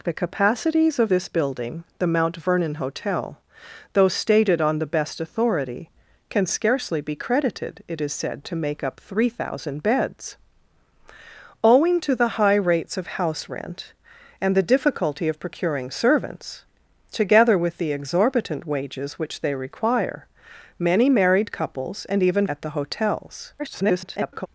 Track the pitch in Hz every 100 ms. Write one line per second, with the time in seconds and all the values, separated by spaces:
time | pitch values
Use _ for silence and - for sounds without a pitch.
0 | - 160 - - 202 240 330 320 320 294
1 | 220 185 - 170 139 127 120 160 - _
2 | 175 165 165 170 185 180 165 147 139 -
3 | 208 165 - - _ - - - - 196
4 | 190 - - 214 196 165 151 156 151 160
5 | 147 - 160 - 240 175 131 131 165 _
6 | _ _ _ 220 190 - 214 262 - 160
7 | 147 147 - 254 285 - - - - 160
8 | 147 - 143 139 - 165 151 147 135 -
9 | - 190 240 - - 135 151 143 208 254
10 | 131 - - - _ _ _ _ _ _
11 | - - - - - _ 220 254 339 349
12 | 311 247 233 - 208 202 180 170 - -
13 | 175 - 170 160 - 147 - 175 - _
14 | _ - - _ 190 190 175 269 302 -
15 | 165 143 160 156 175 - 175 143 127 -
16 | 233 285 - - - - _ _ _ _
17 | _ - 196 214 233 190 170 - 160 143
18 | 143 170 233 262 - 147 160 147 139 -
19 | 143 - 156 - 147 135 131 - 220 247
20 | 156 - - _ - - - _ 170 185
21 | 269 247 185 185 214 - 160 - 131 202
22 | - 202 185 185 202 143 151 147 143 -
23 | 214 160 - - - - 294 - 196 180
24 | - - 139 - 170